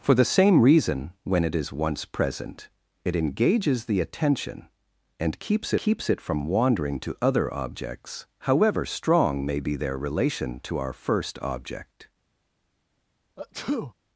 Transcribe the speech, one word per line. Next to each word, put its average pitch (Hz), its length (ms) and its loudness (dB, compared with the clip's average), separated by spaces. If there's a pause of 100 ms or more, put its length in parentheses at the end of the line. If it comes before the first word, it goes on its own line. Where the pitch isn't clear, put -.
For 135 140 6
the 123 100 6
same 190 360 6
reason, 90 500 4 (140)
when 87 180 2
it 82 100 0
is 78 180 -2
once 76 340 -2
present, - 640 -4 (360)
it 85 100 -2
engages 120 720 0
the 98 160 0
attention, - 680 -2 (520)
and 82 180 -2
keeps - 380 -2
keeps 208 380 0
it 92 100 2
from 76 240 -2
wandering 85 560 0
to - 220 -6
other 120 300 0
objects, 62 760 -8 (140)
however 160 440 2
strong 82 600 0
may 71 140 -2
be 71 160 -2
their 67 200 -2
relation 71 640 -2
to 85 160 -6
our 65 160 -4
first - 460 -4
object. - 720 -8 (2000)